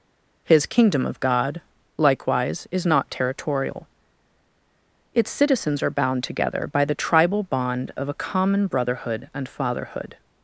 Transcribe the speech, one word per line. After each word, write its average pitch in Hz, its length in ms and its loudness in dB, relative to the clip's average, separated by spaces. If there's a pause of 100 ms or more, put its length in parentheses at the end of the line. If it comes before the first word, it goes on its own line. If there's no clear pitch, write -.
(440)
His 156 220 4
Kingdom 151 400 4
of 135 120 -4
God, 131 440 0 (340)
likewise, 135 720 0
is 175 140 -4
not 160 240 2
territorial. 135 800 -4 (1200)
Its 226 200 0
citizens - 500 0
are 147 80 0
bound 131 340 0
together - 440 -2
by 143 180 0
the 147 80 -2
tribal 180 480 2
bond 127 560 -2
of 135 120 -4
a 143 40 -6
common 196 540 0
brotherhood 123 680 -2
and 135 160 -6
fatherhood. - 680 -6 (260)